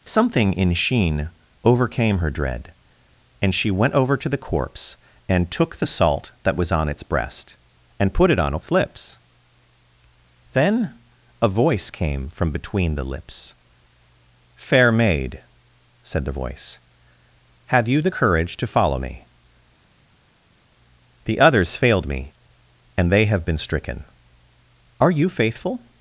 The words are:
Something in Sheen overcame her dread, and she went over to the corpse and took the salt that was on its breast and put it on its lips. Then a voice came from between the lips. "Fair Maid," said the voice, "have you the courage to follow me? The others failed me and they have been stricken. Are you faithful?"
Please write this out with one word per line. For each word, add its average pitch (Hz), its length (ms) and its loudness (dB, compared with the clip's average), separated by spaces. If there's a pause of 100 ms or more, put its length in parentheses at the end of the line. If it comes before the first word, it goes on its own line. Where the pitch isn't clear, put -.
Something 131 480 2
in 90 200 2
Sheen 82 560 0 (340)
overcame 117 560 2
her 82 140 -2
dread, 67 420 -6 (680)
and 95 100 2
she - 160 -2
went 104 260 0
over 135 220 2
to 139 120 -6
the 135 80 -2
corpse - 600 -6 (320)
and 87 220 2
took - 260 -2
the - 100 -4
salt - 440 0 (140)
that 73 120 0
was 85 140 -2
on 78 180 0
its 71 140 -8
breast - 540 -6 (420)
and 196 160 0
put 180 160 4
it 104 80 2
on 73 160 0
its - 160 -8
lips. - 480 -4 (1300)
Then 190 420 0 (480)
a 113 60 2
voice 117 420 0
came 69 420 -4
from 82 180 -2
between 78 440 -2
the 69 80 -4
lips. - 520 -10 (1000)
"Fair 123 380 4
Maid," 82 480 0 (640)
said 73 220 -4
the 69 140 -6
voice, 65 400 -6 (880)
"have 120 220 2
you 139 120 2
the 180 100 0
courage 90 500 0
to 120 80 -4
follow 80 340 0
me? 65 260 -10 (2000)
The 113 140 -2
others 127 380 4
failed 110 300 2
me 69 260 -6 (680)
and 87 140 4
they 107 140 4
have 98 180 0
been 80 140 -2
stricken. - 460 -6 (960)
Are 160 120 4
you 165 180 0
faithful?" 175 580 -4 (140)